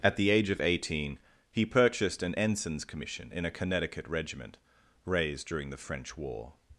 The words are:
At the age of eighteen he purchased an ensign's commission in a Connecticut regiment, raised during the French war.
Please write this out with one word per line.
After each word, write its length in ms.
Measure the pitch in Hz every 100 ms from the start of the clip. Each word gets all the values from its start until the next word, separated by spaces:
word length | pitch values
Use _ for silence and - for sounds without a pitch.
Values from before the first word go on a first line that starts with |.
At 120 | 101
the 160 | 101 101
age 180 | 107 101
of 100 | 98
eighteen 600 | 85 87 - 80 71 69 _ _ _
he 120 | -
purchased 600 | 110 127 120 - 98 -
an 100 | 90
ensign's 540 | - 107 104 85 76 -
commission 480 | 80 65 - 60
in 100 | 87
a 60 | 85
Connecticut 580 | - 92 92 82 - 64
regiment, 480 | 82 78 69 55 - _ _ _ _
raised 420 | - 90 78 71 -
during 260 | 80 69
the 60 | 67
French 380 | - 69 62 -
war. 380 | 71 55 60 - _